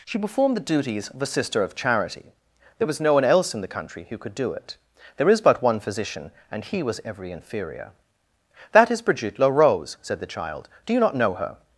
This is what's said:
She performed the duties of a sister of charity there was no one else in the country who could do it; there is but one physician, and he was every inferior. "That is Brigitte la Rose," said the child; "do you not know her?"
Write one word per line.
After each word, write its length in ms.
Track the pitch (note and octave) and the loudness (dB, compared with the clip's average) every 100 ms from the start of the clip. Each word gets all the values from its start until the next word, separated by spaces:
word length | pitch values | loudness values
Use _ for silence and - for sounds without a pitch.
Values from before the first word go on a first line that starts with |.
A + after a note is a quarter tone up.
She 120 | - A3 | -8 -6
performed 400 | G#3 - C4+ A3+ | -4 0 0 0
the 40 | |
duties 480 | - D3+ B2 G#2 - | 0 0 0 -6 -8
of 120 | C3 | -8
a 40 | |
sister 380 | C#3 D3 A2+ A2+ | -4 -2 -2 0
of 120 | F#2 | -2
charity 580 | - C3 A2+ F2 - - _ _ _ _ _ | -2 0 0 0 -8 -18 _ _ _ _ _
there 60 | D#3 | -2
was 120 | C#3+ | 0
no 140 | D#3 | 2
one 100 | C#3+ | 4
else 300 | B2+ F3+ F3 | 6 4 2
in 80 | A2 | -6
the 60 | F#2 | -8
country 400 | F#2+ D#2 - E2+ | -8 -10 -16 -12
who 80 | A2 | -10
could 180 | A2+ | -10
do 200 | G2+ A#2+ | -6 -6
it; 240 | D#2+ - - _ _ - - | -6 -12 -20 _ _ -20 0
there 120 | D#3 | 4
is 120 | A3 | 6
but 200 | D#3 A#2+ | 6 6
one 200 | B2 A2 | 2 0
physician, 500 | - G#2+ G2 - D2 _ _ | -4 -6 -8 -8 -14 _ _
and 140 | G#2+ | -10
he 180 | G2+ G3 | -6 -4
was 200 | B2+ G#2+ | -4 -6
every 260 | A#2 G#2 F#2 | -10 -10 -10
inferior. 640 | E2+ - A2 E2+ B1+ - _ _ _ _ _ _ _ - | -12 -10 -8 -8 -10 -16 _ _ _ _ _ _ _ 4
"That 180 | G#3 A#3 | 6 6
is 120 | A#3 | 2
Brigitte 360 | - D3 G#2+ G2+ | -2 -2 -4 0
la 100 | C3+ | 2
Rose," 500 | C#3 D3+ F#2+ C#2 - | 6 4 4 -4 -16
said 200 | - F#2+ | -8 -8
the 40 | |
child; 440 | F#2 G#2 D#2+ D2+ - _ | -6 -8 -8 -10 -14 _
"do 80 | - | -2
you 80 | A#3+ | 2
not 120 | A3 | 2
know 200 | C3 A2 | 2 0
her?" 240 | F2+ F2+ - _ | 0 -8 -8 _